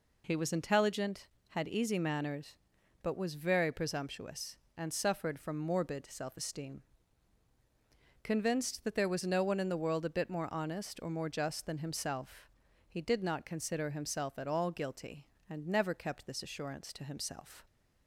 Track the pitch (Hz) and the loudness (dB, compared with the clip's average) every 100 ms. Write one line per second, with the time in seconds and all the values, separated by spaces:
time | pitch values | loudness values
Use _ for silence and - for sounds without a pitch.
0 | _ _ - 160 160 165 - 208 214 202 | _ _ -2 0 2 0 4 6 6 2
1 | 202 190 - _ _ 175 156 208 226 196 | -2 -2 -12 _ _ -4 0 0 2 2
2 | 160 147 147 143 151 - _ _ _ _ | 2 2 0 -4 -8 -20 _ _ _ _
3 | 170 160 185 151 165 180 165 147 160 147 | -4 0 -2 -2 4 6 4 2 -2 -2
4 | 139 - - 147 - - _ - 160 - | -4 -8 -10 -8 -10 -12 _ -8 -4 2
5 | 202 190 165 143 - 151 156 180 170 143 | 2 2 -2 -4 -4 -2 2 2 0 -4
6 | - - 131 - - - 135 139 - _ | -8 -10 -8 -6 -6 -6 -8 -10 -16 _
7 | _ _ _ _ _ _ _ _ _ _ | _ _ _ _ _ _ _ _ _ _
8 | - _ - 214 220 247 247 - 220 208 | -20 _ 2 4 4 2 0 -2 -2 2
9 | 196 180 185 185 190 196 190 170 160 160 | 2 2 4 4 6 4 2 2 2 2
10 | 160 175 - 180 160 160 156 175 202 - | 2 0 0 0 -2 -2 -2 -2 -6 -6
11 | 165 160 160 156 151 - - 151 165 156 | -4 -2 0 0 -2 -2 -4 -4 -2 -2
12 | 151 135 139 - - _ _ _ _ 175 | -2 -2 -4 -14 -20 _ _ _ _ -6
13 | 160 233 185 156 - 165 - 160 151 147 | 0 2 2 -2 -2 -6 -2 0 0 -2
14 | 147 - 139 - 139 160 175 165 143 - | -2 -2 -2 -2 0 2 2 0 -4 -4
15 | - 143 - _ - 151 151 208 190 165 | -12 -12 -18 _ -10 -6 2 4 4 0
16 | 156 147 - 135 - - 139 139 - - | -2 -4 -6 -8 -6 -6 -6 -6 -10 -10
17 | 139 143 - - - - - _ _ _ | -8 -6 -6 -8 -14 -20 -20 _ _ _